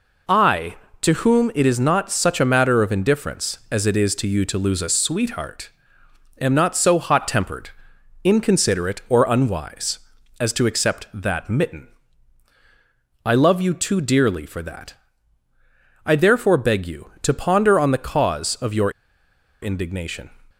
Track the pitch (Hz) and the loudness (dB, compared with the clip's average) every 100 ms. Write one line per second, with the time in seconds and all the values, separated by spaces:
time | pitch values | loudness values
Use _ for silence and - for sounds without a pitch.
0 | _ _ - 202 190 90 85 - _ - | _ _ 0 2 4 2 -6 -14 _ -4
1 | - - 226 233 233 147 135 123 139 185 | 0 2 4 4 2 2 2 2 0 0
2 | 185 - - - 127 127 131 120 107 101 | -2 -2 -2 0 2 2 4 2 2 0
3 | 95 143 - - - - - 113 104 104 | 0 -2 -4 -10 -10 -10 -6 -2 0 2
4 | 101 - 101 101 95 98 98 92 87 - | 0 -2 -2 -2 -2 -2 -2 -2 -2 -2
5 | - 170 240 - 71 - - _ _ _ | -2 -2 -4 -6 -12 -14 -20 _ _ _
6 | - _ _ _ 131 139 175 - 180 170 | -20 _ _ _ 0 2 2 2 2 2
7 | - 143 - 123 117 65 - - - - | 2 0 0 -2 -2 -8 -14 -20 -20 -20
8 | - - 180 220 220 185 - 92 87 101 | -20 -4 2 2 2 2 2 0 -2 -8
9 | - 120 123 120 131 87 71 - - - | 0 2 4 2 0 -2 -8 -10 -10 -10
10 | - _ _ _ - - 120 - 113 - | -14 _ _ _ -6 0 0 0 -2 -4
11 | - 107 98 82 - 113 131 78 - _ | -12 -8 -4 -6 -2 -2 -2 -6 -20 _
12 | _ _ _ _ _ _ _ _ _ _ | _ _ _ _ _ _ _ _ _ _
13 | _ _ 113 123 156 185 185 156 - 196 | _ _ 0 4 4 4 0 -2 -2 -2
14 | 127 135 123 85 73 85 82 - - - | 0 2 2 -2 -8 -10 -12 -14 -20 -20
15 | _ _ _ _ _ _ _ _ _ _ | _ _ _ _ _ _ _ _ _ _
16 | - 156 185 233 208 165 120 104 87 73 | 0 2 4 4 2 2 2 0 -4 -12
17 | - - - 143 - 190 214 196 143 131 | -18 -6 -4 -2 0 2 4 4 2 0
18 | - 156 110 76 82 - 123 107 101 - | -2 0 0 -2 -6 -6 -4 -2 -2 -4
19 | _ _ _ _ _ _ 107 95 87 92 | _ _ _ _ _ _ -8 -6 -6 -8
20 | 82 - 64 - - | -8 -12 -16 -20 -20